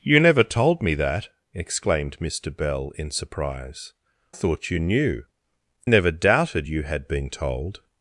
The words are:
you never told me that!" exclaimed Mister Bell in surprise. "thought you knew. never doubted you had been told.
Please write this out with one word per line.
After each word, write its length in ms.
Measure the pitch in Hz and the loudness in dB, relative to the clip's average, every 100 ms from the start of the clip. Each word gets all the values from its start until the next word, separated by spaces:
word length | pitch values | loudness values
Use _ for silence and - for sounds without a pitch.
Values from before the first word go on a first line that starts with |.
you 180 | 143 147 | 6 6
never 240 | 170 143 | 6 6
told 380 | 110 117 135 170 | 2 2 2 2
me 140 | 98 | 0
that!" 340 | 73 69 82 - _ _ | 0 0 -2 -6 _ _
exclaimed 640 | - 85 - 101 78 73 - | -12 -8 -4 0 0 -2 -6
Mister 300 | 80 - 82 | -8 -6 -10
Bell 420 | - 76 67 69 | -6 -4 -4 -6
in 160 | - 76 | -8 -8
surprise. 840 | - - - 69 65 65 - - _ _ _ _ | -8 -10 -8 -6 -8 -12 -16 -18 _ _ _ _
"thought 400 | - 95 78 - | -4 -2 -2 -4
you 80 | 87 | -2
knew. 460 | 85 113 143 62 - _ _ _ _ _ | 0 0 0 -4 -12 _ _ _ _ _
never 260 | - 110 87 | 4 4 4
doubted 580 | 82 95 123 170 85 73 | 2 4 4 2 -4 -4
you 180 | 78 | -6
had 220 | 71 73 69 | -4 -8 -4
been 220 | 73 69 | -6 -4
told. 540 | - 71 64 78 - _ _ | -6 -4 -4 -8 -12 _ _